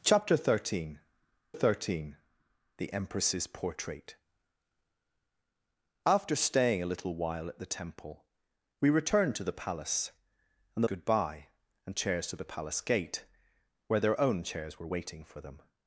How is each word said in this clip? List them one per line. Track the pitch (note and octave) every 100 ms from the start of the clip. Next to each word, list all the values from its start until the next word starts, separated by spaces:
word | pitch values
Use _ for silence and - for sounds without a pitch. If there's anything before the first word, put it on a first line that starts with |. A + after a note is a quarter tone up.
CHAPTER | - G#3 G3+
THIRTEEN | D#3+ - A2 - G2 D#2+ D2 _ _ _ _ _
THIRTEEN | - B2 G#2 - E2+ D2+ C#2+ _ _ _ _ _ _
THE | -
EMPRESS'S | G2 G2 G2 - F#2 -
PORTRAIT | - F2+ - - D2 - - _ _ _ _ _ _ _ _ _ _ _ _ _ _ _ _ _ _ D#3+
AFTER | G3 - D3+
staying | - C3+ B2 G2
a | F2
little | F2+ F#2 E2
while | E2 E2 E2+
at | -
the | F#2
temple, | - E2+ - D#2 D2+ _ _ _ _ _ _
we | C#3+
returned | D#3 D#3 G#3 F3+
to | -
the | F2+
Palace, | - - E2+ D2+ - - _ _ _ _ _ _ -
and |
goodbye | A2+ F#2 - A2 D#2+ D2+ D2 _ _ _ -
and |
chairs | G2 G2+ F2 -
to | E2+
the | E2
Palace | - D#2 -
gate, | - A#2 D#2+ - - _ _ _ _ _ _
where | G#2+
their | G#2+ G#2
own | C#3 F#2+
chairs | E2+ E2+ D#2 -
were |
waiting | E2 F2+ E2+ D#2+
for | D#2 D2
them. | D2+ D2+ _ _